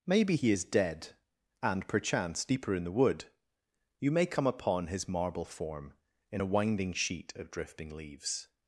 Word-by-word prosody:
Maybe 195 -1 +5
he 130 -8 +4
is 100 -3 +3
dead, 80 -4 +1 0.5
and 95 0 0
perchance, 85 -2 +1
deeper 130 -7 0
in 90 -1 -2
the 85 - -5
wood, - - +4 0.7
you 140 +2 +2
may 170 +3 +5
come 150 -5 0
upon 105 -9 +1
his 95 0 -4
marble 85 -2 -2
form 75 -2 -9 0.4
in 100 -2 -2
a 100 - +1
winding 105 -2 +1
sheet - - -1
of - - -12
drifting 80 -2 -9
leaves. 75 -3 -5
95 Hz, 165 wpm, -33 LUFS, 85-125 Hz, 0.7 s, Maybe